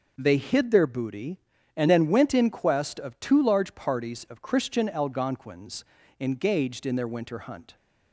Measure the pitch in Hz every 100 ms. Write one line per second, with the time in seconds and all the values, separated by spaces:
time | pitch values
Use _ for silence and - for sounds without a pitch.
0 | _ - 139 143 - 262 247 214 151 120
1 | 110 101 127 185 _ _ _ - 151 175
2 | 156 214 285 254 233 - 175 139 143 -
3 | 143 _ - 285 254 202 190 - - 123
4 | 117 117 - 117 - 262 - 240 214 165
5 | 143 127 131 131 113 87 104 - - _
6 | _ _ 131 131 202 190 131 123 139 127
7 | 120 117 113 113 - 98 - _ _ _
8 | _